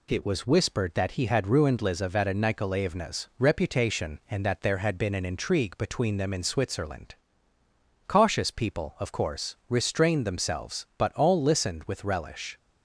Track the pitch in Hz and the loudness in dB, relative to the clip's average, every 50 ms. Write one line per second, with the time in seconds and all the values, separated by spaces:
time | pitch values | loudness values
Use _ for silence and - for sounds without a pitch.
0 | _ - 123 95 - 104 98 - - 120 143 185 175 - _ 110 95 87 - 110 | _ -2 -2 -2 0 -2 -2 -2 2 2 2 4 2 2 _ -2 -2 0 0 0
1 | 92 92 - - 131 - 120 110 92 98 120 151 151 139 131 110 110 95 87 82 | 0 0 0 -4 0 2 2 2 2 4 4 4 6 4 2 2 0 -2 0 0
2 | 98 92 90 107 101 98 95 101 107 110 110 - 107 95 95 95 98 90 80 92 | -4 0 0 0 0 2 0 2 0 0 0 0 -2 0 0 0 0 -2 -4 -6
3 | 82 - - - - _ _ - 120 143 165 - 190 - - 131 120 110 - - | -8 -6 -8 -10 -10 _ _ 2 2 4 4 2 -2 0 2 0 0 2 0 -2
4 | 92 78 76 - _ _ 110 101 98 104 92 _ - 104 98 90 101 107 98 90 | -4 -6 -8 -12 _ _ -6 -2 0 -2 -2 _ 0 0 0 2 0 -2 0 0
5 | 113 104 98 95 90 90 92 - - - 185 160 120 92 - - 110 - - - | -2 0 0 -2 -2 -4 -4 -6 -2 0 2 2 2 -2 -2 -6 -6 -6 -2 -2
6 | 123 110 104 98 98 98 98 92 90 - - 139 127 - - - 85 73 69 57 | 0 0 0 0 -2 -2 -2 -4 -4 -2 0 0 -2 -2 -4 -6 -6 -8 -10 -14
7 | - _ - _ _ _ _ _ _ _ _ _ _ _ _ _ _ _ _ _ | -16 _ -20 _ _ _ _ _ _ _ _ _ _ _ _ _ _ _ _ _
8 | _ - - 196 220 196 - - 95 - - - 120 101 - 90 78 76 - - | _ 2 6 6 6 6 4 -2 -2 -2 -2 -2 -4 -2 -2 -4 -8 -8 -6 -8
9 | 104 - - - 101 78 71 - - - - _ _ _ 120 123 - - - - | -8 -6 -2 -2 -2 -2 -2 -6 -10 -10 -12 _ _ _ 0 0 0 0 2 2
10 | 160 170 165 147 120 101 90 87 - - 78 69 57 58 - - - _ _ _ | 4 4 4 2 0 -2 -2 -2 -2 -2 -4 -4 -6 -8 -10 -12 -12 _ _ _
11 | 113 101 - - 139 170 190 175 135 143 160 - - 101 82 80 - - 98 - | 0 0 2 2 4 4 4 4 4 2 2 2 0 -2 -4 -6 -6 -8 -8 -4
12 | - 98 95 87 76 71 - - - - - _ _ _ _ _ | -2 -2 -2 -2 -2 -8 -12 -12 -12 -12 -12 _ _ _ _ _